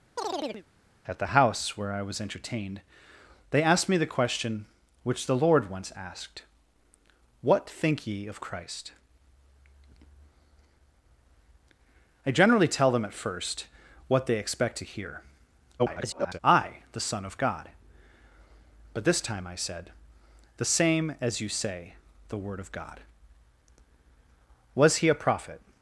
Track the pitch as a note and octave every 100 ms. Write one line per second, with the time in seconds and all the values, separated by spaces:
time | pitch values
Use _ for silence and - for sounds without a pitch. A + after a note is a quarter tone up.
0 | _ - A4 D#4+ F#3 G#3 - _ _ _
1 | - F#2 G2 A#2+ B2 - - - G2+ G2+
2 | G2 G2+ G2+ - - A#2 G2 G2 _ -
3 | - - - - _ C#3 D#3+ D#3 - F#3
4 | D#3 - A#2+ - A#2 A2 G#2+ _ _ _
5 | A#2+ A#2 - B2+ D#3+ D#3+ G2 F#2+ F#2 -
6 | F#2 - - - _ _ _ _ _ _
7 | _ _ _ _ A#2 G3 - - D#3+ D3+
8 | - G2+ G2+ G2+ - F2+ F2 - - -
9 | _ _ _ _ _ _ - - - -
10 | - - - _ _ _ _ _ _ _
11 | _ _ _ _ _ _ _ _ _ _
12 | _ _ C#3 B2+ G#3 A#3 E3 - C3+ A#2+
13 | G#2 - G#2+ F2+ - - - - - -
14 | - C3 C3 A2 - - A#2 - - -
15 | F#2+ - - _ _ _ _ - A#2+ -
16 | A2+ - - - C3+ E3+ G2 - - A#2
17 | - G#2+ G2 - B2+ E2+ - - - -
18 | - - - - - - - - - A2
19 | A2+ F3 - G2+ F2+ F2+ - F2 F#2 -
20 | - - - - _ - A#2+ - E3 D#3+
21 | D#3+ C#3 A#2+ - G#2 - G#2+ F2+ F2 -
22 | _ _ - G#2 G2 F#2+ F#2 F#2+ - -
23 | - _ - _ _ _ _ _ _ _
24 | _ _ _ _ _ _ _ C3 D#3 -
25 | D#3+ D3 - G2+ - D#2+ - _